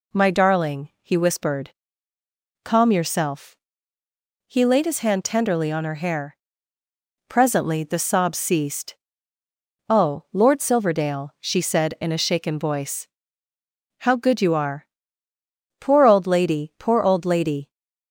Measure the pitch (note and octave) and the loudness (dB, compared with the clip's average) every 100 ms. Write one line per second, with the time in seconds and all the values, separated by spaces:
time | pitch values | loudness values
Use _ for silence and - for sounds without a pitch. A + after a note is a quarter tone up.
0 | _ G3 G3 F3+ F#3+ F#3 D#3 C#3 D3 _ | _ 0 0 4 2 2 0 -6 -12 _
1 | _ F3 F3 - D#3 C#3 C3+ _ _ _ | _ 0 0 0 -4 -4 -8 _ _ _
2 | _ _ _ _ _ _ - A3+ A#3 F#3+ | _ _ _ _ _ _ -2 2 4 2
3 | E3 - D3+ C#3+ - _ _ _ _ _ | 0 -4 -4 -6 -16 _ _ _ _ _
4 | _ _ _ _ _ B3 B3 B3+ D#4+ D4+ | _ _ _ _ _ 0 2 2 0 -2
5 | A3+ F#3+ - A3 A3+ E3+ D#3 D#3 D#3+ D3+ | -2 -2 -2 -2 0 -2 -2 -4 -6 -6
6 | F3 D#3 C#3+ _ _ _ _ _ _ _ | -6 -6 -8 _ _ _ _ _ _ _
7 | _ _ _ A#3+ B3+ G3 D#3 D#3+ D3+ E3+ | _ _ _ 2 2 2 -2 -4 -4 -4
8 | - F#3+ F3+ E3 - E3 C#3+ - - - | -2 0 0 -4 -2 -2 -2 -8 -12 -20
9 | _ _ _ _ _ _ _ _ - A3 | _ _ _ _ _ _ _ _ 0 2
10 | D#3+ C#3+ _ F#3+ A#3+ D4 - A#3+ G3 D#3+ | 2 -2 _ 2 2 2 0 0 0 -2
11 | D3 C#3+ C#3+ _ - F#3 - E3+ D#3 - | -4 -6 -10 _ -4 -4 0 -2 -2 -4
12 | E3 D#3+ - E3+ - D3+ D#3 C#3+ C#3+ - | -6 -4 -2 -2 -4 -4 -4 -4 -6 -10
13 | - _ _ _ _ _ _ _ _ _ | -14 _ _ _ _ _ _ _ _ _
14 | B3 B3+ B3+ B3 F3+ D#3+ C#3+ C#3 _ _ | -2 0 0 2 2 0 -2 -8 _ _
15 | _ _ _ _ _ _ _ _ - C#4+ | _ _ _ _ _ _ _ _ 2 6
16 | C4 G3+ F3+ F3+ F3+ D#3 D3+ _ - A#3 | 8 6 2 0 0 -2 -4 _ -2 2
17 | G3 F#3 F3 F3 E3 C#3+ C#3 _ _ _ | 2 0 0 -2 0 -4 -8 _ _ _
18 | _ | _